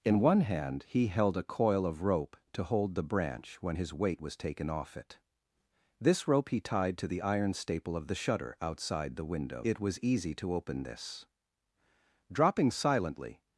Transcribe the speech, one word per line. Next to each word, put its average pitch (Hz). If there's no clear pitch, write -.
In 107
one 175
hand 76
he 123
held 98
a 90
coil 98
of 80
rope 90
to -
hold 101
the 87
branch 76
when 85
his 80
weight 82
was 76
taken 80
off 78
it. -
This 160
rope 139
he 117
tied 92
to 92
the 87
iron 101
staple 85
of 78
the 95
shutter 80
outside 78
the 80
window. 73
It 110
was 98
easy 98
to 90
open 67
this. -
Dropping 143
silently 80